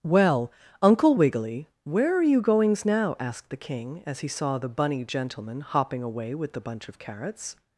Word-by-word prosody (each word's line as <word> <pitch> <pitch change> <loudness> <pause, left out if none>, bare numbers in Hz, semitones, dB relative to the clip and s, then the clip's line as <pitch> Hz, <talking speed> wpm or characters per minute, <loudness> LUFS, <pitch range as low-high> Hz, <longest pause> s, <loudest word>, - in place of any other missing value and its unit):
"Well, 165 -9 +4 0.3
Uncle 230 +10 +7
Wiggily, 125 - +1 0.2
where 235 - +1
are 360 - +2
you 280 -5 +5
goings 215 0 +3
now?" 215 -1 +1
asked 125 -2 -8
the 135 - -9
King, 135 +4 -10
as 140 -3 -8
he 150 - -6
saw 140 -1 -3
the 130 0 -6
bunny 140 +1 -2
gentleman 125 -1 -7
hopping 135 -3 -2
away 115 +2 -7
with 150 -1 -6
the - - -8
bunch 115 -2 -11
of - - -17
carrots. - - -10
145 Hz, 185 wpm, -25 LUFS, 125-200 Hz, 0.3 s, Uncle